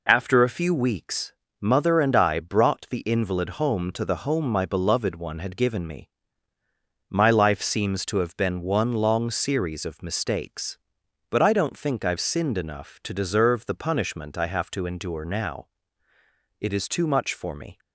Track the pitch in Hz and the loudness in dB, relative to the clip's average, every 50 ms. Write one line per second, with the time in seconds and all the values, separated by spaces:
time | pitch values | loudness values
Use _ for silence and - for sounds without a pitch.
0 | _ - 113 123 - - 131 123 120 123 - - 170 180 180 143 120 127 110 87 | _ 4 4 4 4 4 6 6 6 6 2 -2 0 0 2 2 2 0 0 -2
1 | _ - - - - - _ _ _ _ _ _ 104 104 123 143 147 170 165 165 | _ -8 -8 -8 -8 -10 _ _ _ _ _ _ 2 2 2 4 4 4 4 4
2 | 147 135 123 110 92 82 78 82 82 87 95 104 117 139 - - - _ - - | 4 4 6 6 4 4 2 -2 -4 2 4 4 4 4 4 -2 -8 _ -8 -6
3 | - 110 117 117 113 90 95 90 87 80 85 - 151 143 113 90 87 90 - - | -2 0 0 0 0 0 0 -2 -2 -4 -2 -2 0 0 0 0 -2 -4 -4 -4
4 | 107 85 90 78 - 139 156 165 156 127 110 98 92 87 101 92 92 101 113 127 | -2 -2 -2 -2 0 -2 -2 0 0 0 0 0 0 0 0 0 2 2 2 2
5 | 113 95 82 82 85 80 78 80 87 95 92 98 123 123 110 95 85 80 78 64 | 2 -2 -4 -4 -8 -8 -8 -8 -8 -8 -2 0 0 0 0 -4 -6 -6 -8 -12
6 | - _ _ _ _ _ _ _ _ _ _ _ _ _ _ _ _ _ _ _ | -14 _ _ _ _ _ _ _ _ _ _ _ _ _ _ _ _ _ _ _
7 | _ _ - 95 107 113 117 110 104 104 104 - - - - 110 104 98 98 92 | _ _ 2 4 4 6 6 6 6 4 4 0 -2 -4 -2 -2 -2 -2 -2 -4
8 | - - - 98 90 85 - - 98 92 90 90 87 92 98 104 113 123 120 110 | -4 -2 -2 -2 -2 -2 -2 -2 -2 -2 0 -2 -2 0 0 2 2 0 0 0
9 | 107 107 113 113 117 117 113 - - - 139 127 95 82 78 76 - 82 78 _ | 2 2 2 2 0 -2 -4 -4 -4 -2 -2 -2 -2 -2 -6 -6 -8 -8 -8 _
10 | - 85 - - - - 110 87 64 - _ - - - - _ _ _ _ _ | -10 -8 -6 -6 -4 -2 -2 -4 -4 -8 _ -10 -10 -10 -12 _ _ _ _ _
11 | _ _ _ _ _ _ - 117 151 202 220 208 165 - - - - 147 131 104 | _ _ _ _ _ _ 0 2 2 4 4 2 0 -2 -4 -4 -4 -4 -4 -2
12 | - 90 90 - - - - 170 170 147 107 92 82 78 76 71 71 - - - | -2 -2 -2 -2 -4 -4 -2 -2 -2 0 -2 -2 -4 -6 -10 -12 -14 -16 -20 -16
13 | _ - 101 95 98 87 95 107 113 120 123 113 - - 95 _ - 160 165 131 | _ -8 -4 -4 -4 0 2 4 4 4 2 0 -2 -8 -8 _ -4 -2 -2 -2
14 | 92 - - 80 73 76 73 87 85 82 95 92 85 - - 101 90 87 90 87 | -2 -4 -6 -10 -12 -10 -4 -4 -4 -2 -2 -4 -4 -4 -6 -6 -4 -4 -6 -6
15 | - 90 82 78 78 85 92 110 107 85 69 - - _ _ _ _ _ _ _ | -6 -6 -6 -6 -6 -4 -4 -4 -4 -6 -8 -10 -16 _ _ _ _ _ _ _
16 | _ _ _ _ _ _ _ _ _ _ _ _ - 107 95 101 - - - - | _ _ _ _ _ _ _ _ _ _ _ _ -4 -2 -2 -2 -4 -4 -2 -2
17 | 170 156 143 131 113 - - - - 87 73 73 - - - _ _ _ | 0 2 2 0 0 -2 -8 -6 -8 -8 -8 -8 -12 -16 -18 _ _ _